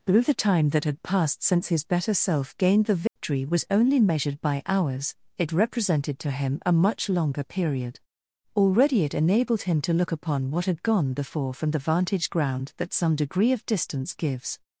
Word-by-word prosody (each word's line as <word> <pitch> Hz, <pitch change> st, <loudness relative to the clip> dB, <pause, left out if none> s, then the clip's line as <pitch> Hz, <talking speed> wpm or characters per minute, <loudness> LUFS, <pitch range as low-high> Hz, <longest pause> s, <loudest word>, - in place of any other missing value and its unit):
Though 205 Hz, +4 st, +5 dB
the 290 Hz, +4 st, +2 dB
time 175 Hz, -, +2 dB
that 150 Hz, +1 st, 0 dB
had 150 Hz, +2 st, -3 dB
passed 180 Hz, -6 st, 0 dB
since 175 Hz, -1 st, +2 dB
his 165 Hz, -5 st, 0 dB
better 175 Hz, +5 st, 0 dB
self 150 Hz, -8 st, 0 dB
gained 200 Hz, +3 st, +4 dB
the 210 Hz, -2 st, +2 dB
victory 150 Hz, -7 st, -3 dB
was 170 Hz, +3 st, -1 dB
only 240 Hz, +7 st, +4 dB
measured 155 Hz, -, +1 dB
by 145 Hz, -2 st, -1 dB
hours, 150 Hz, -8 st, -1 dB, 0.2 s
it 170 Hz, -2 st, -2 dB
represented 175 Hz, -, 0 dB
to 145 Hz, -, -3 dB
him 135 Hz, +1 st, -2 dB
a 180 Hz, -, +2 dB
much 180 Hz, +8 st, +2 dB
longer 155 Hz, -7 st, -1 dB
period. 135 Hz, -7 st, -3 dB, 0.6 s
Already 205 Hz, -, +4 dB
it 145 Hz, -, -3 dB
enabled 215 Hz, +8 st, +2 dB
him 170 Hz, -4 st, +1 dB
to 170 Hz, +4 st, -1 dB
look 175 Hz, +1 st, +1 dB
upon 150 Hz, -4 st, -2 dB
what 170 Hz, +5 st, -2 dB
had 180 Hz, -4 st, -2 dB
gone 185 Hz, -, +1 dB
before 140 Hz, 0 st, -4 dB
from 150 Hz, +4 st, -3 dB
the 155 Hz, 0 st, -1 dB
vantage 165 Hz, +4 st, 0 dB
ground 135 Hz, -4 st, -2 dB
that 180 Hz, -, -5 dB
some 165 Hz, -2 st, +2 dB
degree 155 Hz, -, +1 dB
of 255 Hz, -4 st, -1 dB
distance 150 Hz, -, -2 dB
gives. 130 Hz, -6 st, -4 dB
165 Hz, 190 wpm, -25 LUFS, 145-195 Hz, 0.6 s, Though